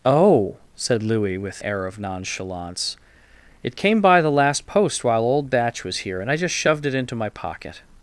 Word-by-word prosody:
"Oh!" - - +5 0.2
said 115 -3 -1
Louis 105 -4 -1
with 95 0 -9
air 100 -2 -4
of 100 +3 -11
nonchalance. 95 -2 -6 0.6
"It 120 +1 -7
came 210 +2 +3
by 180 -2 +8
the 155 -2 +1
last 145 0 +2
post 200 -10 +1
while 115 -2 +2
old 135 +3 0
Batch 120 -2 0
was 90 +2 -4
here, 95 -3 -6
and 120 - -6
I 145 - +3
just 175 +1 -2
shoved 150 -1 +1
it 140 - -1
into 125 -2 -3
my 110 -2 -4
pocket." - - -12
120 Hz, 195 wpm, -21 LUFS, 95-145 Hz, 0.6 s, by